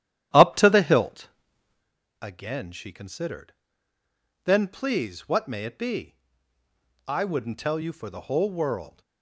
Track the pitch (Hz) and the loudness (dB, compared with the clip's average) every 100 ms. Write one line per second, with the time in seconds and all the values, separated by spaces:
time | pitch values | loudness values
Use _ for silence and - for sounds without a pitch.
0 | _ _ _ 143 175 - 202 208 151 139 | _ _ _ 8 8 8 6 6 6 4
1 | 95 - - _ _ _ _ _ _ _ | 4 -10 -20 _ _ _ _ _ _ _
2 | _ _ 107 90 101 135 90 87 101 - | _ _ -16 -12 -10 -8 -10 -14 -16 -14
3 | 98 - 165 80 - _ _ _ _ _ | -16 -8 -8 -8 -16 _ _ _ _ _
4 | _ _ _ _ - 202 196 - 269 220 | _ _ _ _ 0 2 2 -6 -4 -2
5 | 110 87 - 190 180 107 110 - 247 190 | -4 -10 -2 -2 -2 -8 -8 -8 -6 -6
6 | 78 _ _ _ _ _ _ _ _ _ | -10 _ _ _ _ _ _ _ _ _
7 | - 147 196 151 110 107 151 160 160 156 | -8 -6 -4 -4 -6 -6 -6 -6 -8 -10
8 | 104 90 - 139 208 175 147 104 78 _ | -12 -14 -4 -2 -2 -2 -4 -4 -8 _
9 | _ _ | _ _